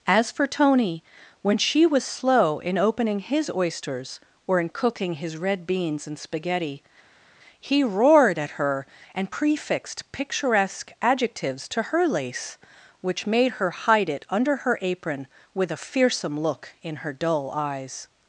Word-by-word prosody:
As 220 +6 +5
for 285 - +1
Tony, 255 - +3 0.4
when 205 +2 +2
she 305 +9 +5
was 275 -7 +3
slow 250 - +3
in 180 +2 -3
opening 215 +2 +1
his 290 +10 -2
oysters 155 -8 -4 0.3
or 185 -1 +3
in 170 -1 -2
cooking 200 -3 -2
his 160 0 -7
red 185 0 -3
beans 170 -6 -2
and 150 0 -8
spaghetti, 160 -2 -4 0.8
he 280 +1 +2
roared 245 - +6
at 150 0 -5
her, 140 -2 -1 0.3
and 190 0 -4
prefixed 300 0 -2
picturesque 220 -8 0
adjectives 230 - 0
to 225 -1 -1
her 335 +7 +1
lace, 130 - -3 0.4
which 185 +3 -3
made 235 +3 +3
her 185 -4 -1
hide 210 -1 +3
it 140 - -5
under 255 +9 +1
her 245 -3 0
apron 175 -7 -4 0.3
with 190 -3 -1
a 155 - -6
fearsome 220 - 0
look 155 -5 -4
in 160 -2 -8
her 150 -1 -7
dull 150 -1 -2
eyes. 140 -3 -6
185 Hz, 150 wpm, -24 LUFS, 155-245 Hz, 0.8 s, roared